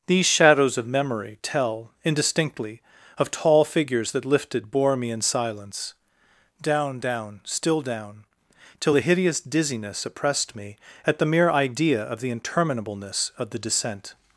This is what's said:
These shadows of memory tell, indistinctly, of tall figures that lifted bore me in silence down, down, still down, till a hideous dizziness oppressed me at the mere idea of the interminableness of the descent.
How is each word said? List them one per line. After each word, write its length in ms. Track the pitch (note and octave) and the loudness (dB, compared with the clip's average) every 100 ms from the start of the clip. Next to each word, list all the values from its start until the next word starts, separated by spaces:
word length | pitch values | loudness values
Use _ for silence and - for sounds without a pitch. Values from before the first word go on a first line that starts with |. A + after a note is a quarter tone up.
| - | 2
These 180 | F#3 | 2
shadows 520 | F3+ - D#3+ C#3+ C3+ B2+ | 4 8 8 8 4 0
of 100 | A#2 | -2
memory 500 | C3+ C#3 A2+ G#2 G#2+ | -2 -2 -4 -8 -10
tell, 500 | - D3+ B2 A2 A#2 _ | -6 -2 -2 -4 -12 _
indistinctly, 800 | E3 D3+ C#3+ - D#3 - G#2+ A2+ _ - - - | -2 0 0 0 -2 -6 -10 -12 _ -20 -20 -4
of 120 | C#3+ | -4
tall 340 | - E3 D3+ | 2 6 6
figures 480 | D3+ E3+ C#3+ A#2+ G#2+ | 6 0 0 -2 -2
that 140 | C3+ | -4
lifted 460 | C3 C#3+ - A#2+ G#2+ | 0 0 0 -6 -2
bore 240 | C#3 C#3 | 0 2
me 160 | C3 A#2+ | 0 -4
in 100 | A2+ | -2
silence 720 | - B2+ A#2 G#2 G2+ - - _ _ _ _ _ _ _ | -2 -2 -4 -6 -12 -12 -12 _ _ _ _ _ _ _
down, 380 | D#3 D3 C#3+ B2+ | -2 0 -2 -4
down, 400 | B2 A#2+ G#2+ G#2 | -4 -4 -6 -14
still 380 | - - E3 D#3+ | -10 -4 0 0
down, 420 | C3 A2+ G#2+ G#2 - _ _ _ - _ | -2 -8 -10 -18 -20 _ _ _ -20 _
till 160 | - | 2
a 60 | C#3+ | 4
hideous 420 | B2 F3+ F3+ D#3 | 4 4 2 -2
dizziness 640 | C3 D3+ D3+ A#2 G#2 G2+ | -2 -2 0 -4 -8 -8
oppressed 520 | A#2 - C#3+ C#3 - A2 | -10 -4 -2 -2 -6 -10
me 200 | G#2 G#2 - - - | -14 -18 -20 -4 -4
at 140 | D3 | 0
the 60 | D#3 | 2
mere 260 | D#3+ F3 | 4 4
idea 500 | D3 C#3 A#2+ D#3+ A#2+ | 2 0 0 0 0
of 180 | G#2+ A2+ | -2 -6
the 140 | B2+ | -4
interminableness 960 | A#2 - - E3 B2 G#2 G2+ G2 - - - | -6 -2 -2 0 -2 -6 -10 -8 -6 -6 -6
of 120 | A2+ | -8
the 100 | A#2 | -6
descent. 540 | A2 - B2 G2+ - - _ | -4 -4 -4 -10 -16 -20 _